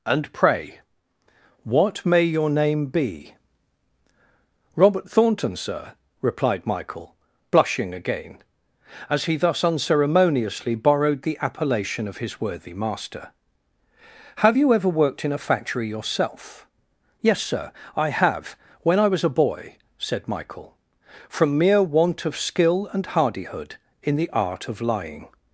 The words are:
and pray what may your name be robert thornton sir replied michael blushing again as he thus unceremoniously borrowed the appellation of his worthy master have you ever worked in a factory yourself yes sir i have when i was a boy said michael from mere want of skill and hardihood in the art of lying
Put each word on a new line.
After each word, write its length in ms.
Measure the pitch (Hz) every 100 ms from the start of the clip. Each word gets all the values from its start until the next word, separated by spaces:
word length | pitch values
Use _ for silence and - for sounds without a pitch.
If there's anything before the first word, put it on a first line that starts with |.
and 280 | - 143 143
pray 480 | - 170 101 76 - _ _ _ _ _ _ _ _
what 440 | - 127 202 196 175
may 160 | 175
your 260 | 170 156 156
name 380 | 147 151 151 143
be 480 | 165 127 78 71 _ _ _ _ _ _ _ _ _ _ _ _ _ _
robert 320 | - 196 190 -
thornton 480 | - 226 214 117
sir 380 | 90 - 85 - - _ _
replied 440 | 127 - 127 98
michael 500 | 110 92 - 85 85 _ _ _ _
blushing 420 | 170 - - 95
again 480 | 90 - 90 - - _ _ _ _ _ - -
as 140 | 147
he 120 | - 156
thus 260 | 175 -
unceremoniously 1080 | 170 160 - 151 147 170 185 139 107 - -
borrowed 480 | 117 147 143 147 143
the 160 | 160 151
appellation 680 | 139 - 151 117 98 - 104
of 100 | 92
his 240 | 113 -
worthy 320 | 107 87 87
master 560 | 90 110 98 - - - _ _ _ _ _ _ _ - - - -
have 200 | 220
you 180 | 233 285
ever 140 | 220 185
worked 380 | 156 143 -
in 80 | 147
a 40 | 143
factory 520 | - 117 107 127 110
yourself 760 | 107 - - 151 - - - _ _ _ _ _ _
yes 200 | 220 196
sir 320 | - 92 76 - -
i 140 | - 156
have 480 | 117 180 82 - - _ _
when 160 | 165 185
i 100 | 214
was 160 | 180
a 100 | 170 127
boy 400 | 135 80 - _ _ _
said 320 | - 107 -
michael 480 | 95 - - - _ _ _ _ - -
from 300 | - 151 143
mere 260 | 180 202
want 400 | 185 147 175 -
of 140 | 160 -
skill 500 | - - 165 180 208
and 120 | 196
hardihood 680 | 185 175 131 98 90 82 76 - _ _
in 140 | - 143
the 140 | 170
art 400 | 113 92 92 -
of 100 | 107
lying 480 | 117 107 80 76 - _ _